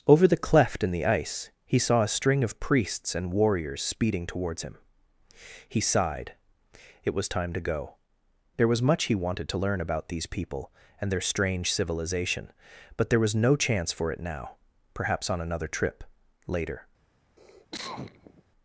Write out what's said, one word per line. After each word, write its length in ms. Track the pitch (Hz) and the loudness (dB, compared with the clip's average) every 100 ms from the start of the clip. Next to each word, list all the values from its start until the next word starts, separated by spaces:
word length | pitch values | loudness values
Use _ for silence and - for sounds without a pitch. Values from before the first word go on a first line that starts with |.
| - | 8
Over 200 | 151 180 | 8 8
the 100 | 170 | 4
cleft 460 | - 156 120 - | 6 4 4 0
in 60 | 95 | -2
the 160 | 87 | 0
ice 460 | 78 101 - - - _ | 2 0 -2 -10 -12 _
he 140 | _ 127 | _ 0
saw 240 | - 120 | 4 2
a 60 | 104 | 2
string 360 | - 135 139 | 2 2 2
of 160 | 117 - | 0 -4
priests 540 | - 139 92 - - | 0 2 2 -6 -6
and 200 | - 90 | -6 -2
warriors 500 | 95 107 95 76 69 | 2 2 2 -2 -6
speeding 420 | - - 113 95 | -6 -2 0 0
towards 380 | 85 90 87 80 | -6 -6 -6 -6
him. 160 | 69 50 _ _ _ _ _ - - - - | -10 -12 _ _ _ _ _ -20 -20 -20 -6
He 140 | 113 | -4
sighed. 540 | - 110 87 67 62 - _ _ _ - - - | 0 0 0 -4 -12 -16 _ _ _ -20 -20 -6
It 100 | - | -2
was 140 | 82 - | -2 -2
time 240 | 95 87 | -4 -2
to 80 | 87 | -4
go. 360 | 85 78 64 _ _ _ _ _ _ - | -4 -4 -6 _ _ _ _ _ _ 2
There 120 | 117 | 2
was 140 | 117 | 4
much 220 | 127 170 | 2 2
he 120 | - 104 | 0 0
wanted 340 | 87 90 85 | 0 -4 -4
to 80 | 95 | -2
learn 260 | 95 98 | -2 -2
about 260 | 85 80 - | -2 -4 -4
these 200 | 85 - | -8 -6
people 440 | - 82 69 - _ _ _ | -6 -6 -8 -10 _ _ _
and 100 | 98 | -4
their 100 | 92 | -2
strange 500 | - - 95 90 87 | -2 0 0 0 -2
civilization, 800 | - 87 82 82 90 90 - - _ - - - - | -2 -2 -2 -4 -4 -4 -6 -8 _ -20 -20 -18 -4
but 140 | 113 | 2
there 100 | 117 | 4
was 140 | 110 | 4
no 220 | 110 117 147 | 4 4 4
chance 360 | - 104 82 | 2 0 -2
for 200 | - 82 | -4 -4
it 80 | 69 | -4
now. 380 | 87 76 58 - _ _ _ | -8 -8 -12 -16 _ _ _
Perhaps 380 | - 95 92 - | -8 -4 -4 -2
on 100 | 90 | -4
another 260 | 85 85 80 | -2 -4 -4
trip, 360 | - 90 - - _ _ _ - | -2 -2 -2 -18 _ _ _ -6
later. 420 | 90 80 65 - _ _ _ _ _ - - _ - - - - - - - _ _ | -4 -4 -8 -14 _ _ _ _ _ -20 -20 _ -12 -10 -10 -12 -16 -20 -20 _ _